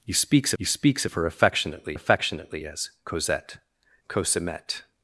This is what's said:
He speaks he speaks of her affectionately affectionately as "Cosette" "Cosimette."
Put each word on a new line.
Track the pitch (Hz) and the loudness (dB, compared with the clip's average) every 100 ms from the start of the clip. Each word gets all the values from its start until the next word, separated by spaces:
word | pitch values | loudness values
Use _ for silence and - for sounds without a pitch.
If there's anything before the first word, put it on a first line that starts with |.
He | - | -2
speaks | 90 - 143 - | -2 4 4 4
he | - | -2
speaks | 92 - 143 131 | -4 2 2 2
of | - | -2
her | - | 0
affectionately | 82 - 101 - - 78 - | -2 4 2 4 -6 -6 -8
affectionately | 73 - 107 - 80 - 78 | -6 2 4 2 -6 -8 -10
as | 78 76 - _ - | -10 -10 -10 _ -8
"Cosette" | 82 - 73 - - _ _ _ _ - | -4 -2 -2 -4 -20 _ _ _ _ -4
"Cosimette." | - 90 - 120 78 - - _ _ | -2 0 -2 -4 -8 -10 -12 _ _